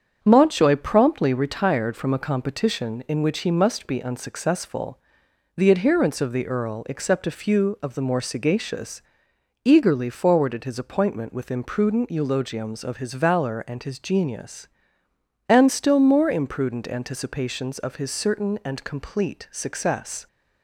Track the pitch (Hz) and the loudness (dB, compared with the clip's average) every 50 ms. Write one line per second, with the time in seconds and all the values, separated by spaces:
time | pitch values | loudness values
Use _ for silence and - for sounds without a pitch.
0 | _ _ _ _ _ 214 226 254 302 311 - - 160 143 147 143 - - - 214 | _ _ _ _ _ 6 8 8 8 4 4 4 4 4 4 2 -2 2 4 6
1 | 240 302 302 - 175 135 127 123 143 139 - - 202 190 160 120 110 117 117 - | 6 6 4 2 0 0 2 0 -2 -4 -2 -2 0 0 0 0 -2 -4 -6 -4
2 | - 135 135 131 - - 143 127 - 139 131 - - 220 - - 123 113 110 120 | -2 -2 -2 -2 -2 -2 -4 -2 -2 -6 -4 0 -2 -2 0 -2 -6 -6 -6 -8
3 | - - 151 151 151 156 151 - - 180 170 170 185 226 - - - - 135 123 | -6 -4 -2 0 0 0 -2 -2 -2 0 2 4 2 2 0 -4 -6 -6 -6 -4
4 | - 127 123 - - - - - - 156 180 - - - - 120 120 - - _ | -4 -6 -8 -8 -10 -12 -12 -4 -2 -2 -2 -2 -6 -10 -8 -8 -8 -8 -10 _
5 | _ _ _ _ _ _ _ _ _ _ _ - 190 196 190 180 185 277 339 349 | _ _ _ _ _ _ _ _ _ _ _ 2 4 4 4 6 4 2 2 4
6 | 262 156 - - 147 123 117 127 - - 127 123 117 113 107 110 120 - 143 - | 2 0 0 -2 -4 -2 -2 -4 -4 -2 -4 -4 -4 -4 -6 -8 -8 -10 -10 -8
7 | - - 190 185 - 170 - - - 208 208 208 196 196 202 _ - 135 - 147 | 0 0 0 0 0 -8 -8 -6 -2 0 2 2 2 0 -2 _ -10 -8 -4 -4
8 | 135 127 127 127 - - - 120 110 151 180 226 - - - - - - - - | -2 0 -2 -2 -4 -4 -8 -2 0 0 0 0 -2 -6 -8 -8 -8 -12 -14 -18
9 | _ _ _ _ _ _ _ _ _ _ _ _ _ 240 294 320 277 196 147 123 | _ _ _ _ _ _ _ _ _ _ _ _ _ 6 6 6 6 4 2 2
10 | 123 120 - - - 180 175 170 143 131 120 117 - 131 113 123 123 _ - - | -2 -6 -6 0 2 4 4 4 4 0 -2 -6 -8 -8 -8 -8 -10 _ -2 0
11 | 196 208 - 113 113 - - 127 123 - 127 123 120 - - - 208 214 208 233 | 0 0 -2 -4 -10 -8 -8 -10 -6 -4 -6 -6 -6 -4 -2 0 0 2 0 -2
12 | 247 - 170 156 147 131 135 135 127 - - 113 110 110 110 - - 127 123 - | -2 -2 -2 -2 -2 0 0 -2 -2 -4 -6 -8 -6 -6 -8 -8 -8 -10 -8 -8
13 | 135 117 127 131 160 165 180 175 147 120 110 113 - - 120 120 - 139 131 - | -10 -10 -4 0 0 2 2 2 0 -2 -4 -6 -8 -8 -10 -10 -8 -10 -10 -10
14 | - - 185 196 180 139 113 - - - - - - _ _ _ _ _ _ _ | -4 -2 0 0 0 0 -4 -8 -12 -16 -18 -20 -20 _ _ _ _ _ _ _
15 | _ _ _ _ _ _ _ _ _ - 226 254 262 262 - - - 285 285 277 | _ _ _ _ _ _ _ _ _ 6 6 8 8 6 4 2 2 2 4 6
16 | 269 269 269 285 311 320 247 165 139 127 - - 135 127 113 120 110 - - 123 | 6 6 6 4 4 2 0 -2 -2 -4 -2 -2 -2 -2 -2 -6 -8 -6 -8 -8
17 | 123 - 131 - - 120 - 139 131 120 - - 131 127 135 - - 131 - - | -6 -8 -8 -8 -8 -8 -4 -6 -6 -4 -4 -6 -6 -8 -6 -6 -8 -8 -6 -6
18 | 143 131 - - - 208 208 - 208 202 202 - _ 135 135 131 _ - - 139 | -8 -6 -6 -2 -2 -2 -2 0 -2 -4 -4 -4 _ -8 -8 -8 _ -10 -10 -10
19 | - - - 208 202 151 - _ - _ - - - 135 - - - 180 143 139 | -10 -6 -4 -2 -2 -2 -4 _ -18 _ -14 -10 -10 -8 -8 -4 -2 -2 -2 -2
20 | - - - - - _ _ _ _ _ _ _ | -6 -12 -14 -14 -14 _ _ _ _ _ _ _